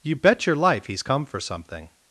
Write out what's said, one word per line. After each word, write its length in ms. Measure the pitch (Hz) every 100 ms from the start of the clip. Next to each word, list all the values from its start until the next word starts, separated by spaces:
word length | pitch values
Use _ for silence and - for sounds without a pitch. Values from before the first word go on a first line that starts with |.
You 120 | 151
bet 320 | 147 185 240
your 100 | -
life 300 | 147 180 117
he's 180 | - 95
come 240 | - 139
for 140 | 147 95
something.' 500 | - 87 82 82 80 _ _